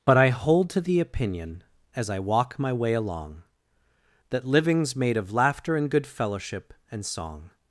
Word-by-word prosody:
But 135 -1 +7
I 130 0 +8
hold 160 +8 +3
to 190 - 0
the 180 0 +2
opinion, 90 - -5 0.3
as 120 -4 -4
I 100 - -3
walk 110 +6 0
my 135 -2 -2
way 120 -2 0
along, 85 -8 -5 0.9
That 130 0 -3
living's 155 -1 +3
made 120 -3 +1
of 100 -3 -4
laughter 140 +7 +2
and 145 -2 -1
good 145 -1 +2
fellowship 105 -8 -6 0.2
and 105 -3 -9
song. 80 -1 -8
125 Hz, 170 wpm, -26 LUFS, 100-145 Hz, 0.9 s, I